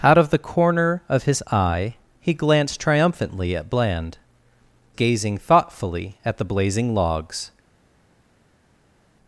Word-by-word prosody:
Out 155 +3 +8
of 165 -3 +5
the 160 - +3
corner 170 +1 +1
of 135 -4 +1
his 140 0 0
eye 95 +1 0 0.3
he 170 - 0
glanced 150 -2 +1
triumphantly 150 - +1
at 80 -3 -7
Bland. 95 -10 -2 0.7
Gazing 110 -3 0
thoughtfully 100 - +1
at 115 - -3
the - - -3
blazing 100 +4 -1
logs. 80 -5 -3
115 Hz, 115 wpm, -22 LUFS, 95-155 Hz, 0.7 s, Out